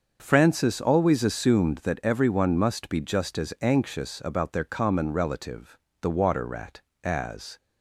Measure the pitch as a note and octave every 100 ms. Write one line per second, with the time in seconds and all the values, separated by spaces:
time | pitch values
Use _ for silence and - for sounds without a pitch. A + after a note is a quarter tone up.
0 | _ _ - C#3+ E3 D#3+ B2+ - - D#3
1 | E3+ C#3 A2+ - B2+ A2+ E2+ D2 F#2+ -
2 | A2 A#2 C3 F#2+ F#2 E2+ A2 - - E2+
3 | D2 G2 F2+ - D#2 - A#2 C#3 A2+ -
4 | C2 - - E2 D#2+ E2+ D#2+ - A2 F#2
5 | D#2 D#2 E2 C2 - A#1 B1 - _ _
6 | F2+ E2+ F#2+ C#2 A#1+ A#1 A1 - _ _
7 | F2+ D#2 A#1 G#1+ - - _ _